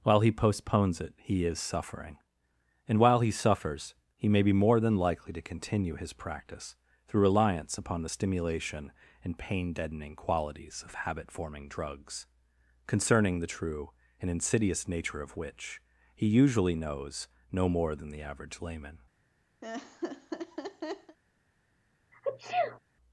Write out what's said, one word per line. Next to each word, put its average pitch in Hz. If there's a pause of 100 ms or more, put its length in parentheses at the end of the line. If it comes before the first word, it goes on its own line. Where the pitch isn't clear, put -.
While 107
he 113
postpones 104
it -
he 92
is 82
suffering, 80 (720)
and 110
while 120
he 117
suffers 90 (220)
he -
may 104
be 101
more 104
than 110
likely 87
to 82
continue 87
his 78
practice - (320)
through 107
reliance 98
upon 87
the 80
stimulation 82 (320)
and 90
pain 90
deadening 78
qualities 76
of -
habit 78
forming 76
drugs, 71 (600)
concerning 101
the 82
true 76 (300)
and 90
insidious 90
nature 82
of 71
which - (320)
he 113
usually 107
knows 73 (240)
no 92
more 82
than 76
the 76
average 73
layman. 80 (4000)